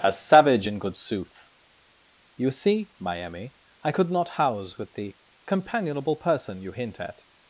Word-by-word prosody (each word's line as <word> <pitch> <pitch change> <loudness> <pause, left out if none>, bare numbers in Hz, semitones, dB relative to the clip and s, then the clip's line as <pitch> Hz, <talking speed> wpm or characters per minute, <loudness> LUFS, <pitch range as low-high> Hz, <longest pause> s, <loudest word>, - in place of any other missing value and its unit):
A 95 - +5
savage 125 +1 +7
in 105 -1 -4
good - - -5
sooth! - - -3 0.9
You 130 +2 -1
see, 205 +8 0
my 90 -1 -5
Emmy, 90 +9 -12 0.3
I 150 - -1
could 175 +3 +1
not 175 -1 -2
house 100 -5 -1
with - - -10
the 100 -2 -10 0.3
"companionable 170 - -2
person" 130 - -2
you 95 -1 -11
hint 120 -3 -8
at. - - -11
130 Hz, 160 wpm, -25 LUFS, -, 0.9 s, savage